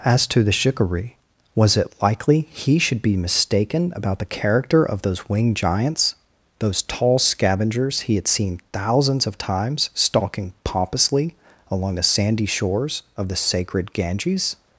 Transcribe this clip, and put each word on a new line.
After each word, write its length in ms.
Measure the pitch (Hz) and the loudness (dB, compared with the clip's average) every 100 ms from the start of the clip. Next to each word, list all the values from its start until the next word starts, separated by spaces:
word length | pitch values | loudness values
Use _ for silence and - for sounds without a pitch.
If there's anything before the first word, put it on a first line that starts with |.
As 220 | - 123 - | 2 2 2
to 160 | 123 | 2
the 80 | 104 | 2
shikaree, 640 | 95 131 - 95 87 117 _ _ _ _ | 2 0 0 -2 -2 -6 _ _ _ _
was 240 | - 110 - | 2 4 4
it 160 | - _ | 0 _
likely 460 | 104 110 - 156 151 | 0 2 2 2 0
he 300 | - - 160 | -6 0 2
should 220 | - 117 | 2 0
be 140 | 110 | 0
mistaken 800 | 98 87 - - 101 104 160 175 | 0 0 0 2 0 0 0 -2
about 240 | 110 101 95 | -2 -4 -4
the 60 | |
character 580 | - - 104 117 - 160 | -6 -2 2 2 4 2
of 180 | - 98 | 2 -2
those 280 | 101 90 - | -2 -4 -2
winged 280 | 104 117 101 | 0 2 2
giants 580 | 90 92 131 160 - - _ _ _ _ | 0 0 -2 0 -2 -4 _ _ _ _
those 220 | 107 92 | -2 -2
tall 340 | - - 123 127 | -6 0 2 4
scavengers 840 | - - 101 95 110 113 135 - | 2 2 0 2 0 -2 -4 -4
he 140 | - | -2
had 120 | 104 - | 0 0
seen 340 | - 101 87 _ | -2 -2 -6 _
thousands 540 | 95 101 127 135 135 | -8 0 2 2 0
of 100 | 113 | -2
times 540 | - - 95 110 147 - | -4 -4 -2 -2 -4 -4
stalking 580 | - - 110 98 - 92 - | 0 2 2 -2 -6 -8 -8
pompously 720 | - 98 - 131 - 139 160 _ _ _ _ | -6 -2 -2 0 0 0 -2 _ _ _ _
along 240 | 98 95 | -4 -2
the 80 | 90 | 0
sandy 420 | - - 104 113 | 0 2 0 0
shores 580 | 104 - 101 101 147 - _ - | -2 -2 -2 -2 -4 -8 _ -8
of 120 | 95 | -6
the 60 | 95 | -2
sacred 580 | - 92 92 95 90 | -2 -2 -2 -4 -4
Ganges? 640 | - 85 95 175 190 - - _ | -4 -2 -2 -2 -2 -4 -8 _